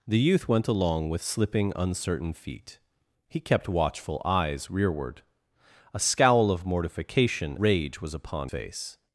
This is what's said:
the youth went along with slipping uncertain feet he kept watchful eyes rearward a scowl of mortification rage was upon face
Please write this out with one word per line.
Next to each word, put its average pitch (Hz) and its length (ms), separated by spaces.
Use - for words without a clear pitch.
the 110 100
youth 170 300
went 113 200
along 85 420
with 85 120
slipping 104 540
uncertain 90 580
feet - 460
he 160 100
kept - 300
watchful 82 560
eyes 80 460
rearward 82 500
a 104 60
scowl 120 500
of 90 160
mortification 87 960
rage 90 420
was 78 120
upon 73 380
face - 520